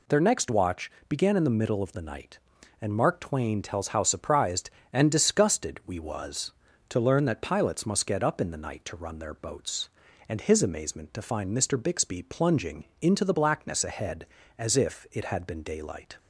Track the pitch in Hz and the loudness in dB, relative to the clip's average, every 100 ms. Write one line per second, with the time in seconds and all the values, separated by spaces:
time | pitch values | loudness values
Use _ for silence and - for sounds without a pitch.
0 | _ 147 180 247 - 107 90 92 - - | _ 4 4 2 2 4 4 0 -10 -16
1 | _ 143 190 202 151 110 110 104 98 - | _ 2 2 4 4 4 2 0 -2 -6
2 | 80 71 - - _ _ - _ 107 104 | -10 -12 -14 -20 _ _ -20 _ -4 2
3 | 151 170 - 139 113 107 - 101 98 110 | 2 2 -4 -2 0 0 -2 -4 0 0
4 | 92 95 - 147 101 90 - - _ 123 | 0 -2 2 2 2 -2 -8 -20 _ 2
5 | 151 151 - - 208 - 80 71 - 87 | 4 4 2 4 4 2 -4 -10 -10 -8
6 | 78 73 71 - - _ _ _ _ 127 | -6 -8 -8 -8 -10 _ _ _ _ 2
7 | 120 135 143 - - 196 127 78 - 101 | 4 4 2 -2 -2 0 0 -2 -4 -2
8 | - 98 127 - 92 78 71 73 - 82 | -2 0 0 0 -4 -4 -10 -10 -12 -10
9 | 82 80 80 76 80 76 - - - _ | -10 -10 -10 -10 -12 -10 -8 -8 -8 _
10 | - - - 113 - 214 120 78 78 80 | -20 -20 -6 -4 4 4 4 -2 -8 -10
11 | 80 - - 110 95 117 - 127 139 175 | -10 -12 -4 -4 -2 -2 0 0 -2 -2
12 | - 90 - - 170 156 80 - - _ | -2 -4 -10 0 2 2 0 -10 -16 _
13 | 160 196 196 160 151 151 - 151 90 - | 2 2 2 2 2 0 -4 -4 -4 -4
14 | 95 80 - - - - 113 127 87 - | -6 -6 -12 -20 -20 -6 0 2 2 -2
15 | - 113 - 92 87 80 78 78 76 73 | -10 -8 -4 -6 -6 -8 -8 -8 -8 -12
16 | - - | -14 -20